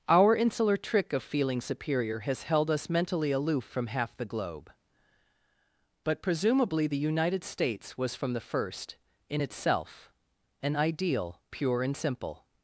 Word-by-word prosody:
Our 195 +7 +9
insular 225 -3 +3
trick 200 -6 0
of 135 -4 0
feeling 130 0 0
superior 120 -4 -2
has 130 +4 -3
held 155 0 +2
us 155 +1 0
mentally 170 -3 +1
aloof 140 0 +1
from 120 +1 -4
half 120 0 -3
the 120 - -4
globe. 95 -9 -7 1.3
But 155 -1 0
presumably 190 - +3
the 145 -1 -1
United 160 +5 +1
States 110 -6 -3
was 130 -1 -2
from 130 -1 -3
the 120 - -2
first, - - -4 0.3
in 150 0 -1
itself, 135 -7 -2 0.5
an 145 +1 0
ideal, 150 - 0
pure 125 -3 0
and 140 +2 -1
simple. 140 -5 -4
145 Hz, 145 wpm, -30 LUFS, 125-165 Hz, 1.3 s, Our